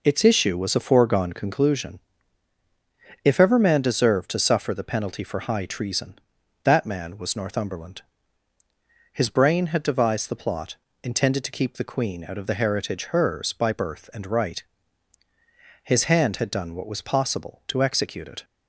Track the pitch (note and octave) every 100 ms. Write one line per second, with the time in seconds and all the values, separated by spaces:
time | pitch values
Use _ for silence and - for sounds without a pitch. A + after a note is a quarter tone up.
0 | D3+ C#3+ A3+ A3+ G2+ F2+ F#2+ B2 - B2+
1 | A#2 G#2 F2+ - G2+ - C#3+ C#3 - F#2+
2 | _ _ _ _ _ _ _ _ _ _
3 | - - C#3+ C3+ F#3 A#3+ G3+ D3+ B2+ -
4 | A#2 G2 - A2 - A2+ - G2 - A2+
5 | G2+ - F#2+ G2 - A2 F#2 - G2+ F#2
6 | F#2 - _ _ _ _ - D#3 - F#2
7 | E2+ G2+ F2+ G#2+ F#2+ - G2+ F2+ E2 F#2+
8 | _ _ _ _ _ _ _ _ _ _
9 | _ - A#2+ - C#3 E3+ F3 D#3+ D3+ C3
10 | A2+ A2 - A2+ - E2 D#2 - _ _
11 | B2 A#2 C3+ C3+ - - C3 - A#2+ -
12 | A2+ F2 E2+ G2 G2 G#2 A2 G#2 - F#2
13 | - E3+ C3+ D#2 - - A2+ G#2+ E2+ D2+
14 | - - F#2+ A#2 G2 - _ _ _ _
15 | _ _ _ _ _ _ - _ - B2
16 | - E3 B2+ F#2+ G#2+ G#2 E2+ E2+ G2+ G#2
17 | - C3+ C3 - - - - B2+ C3 -
18 | - F#2 D2 - _ _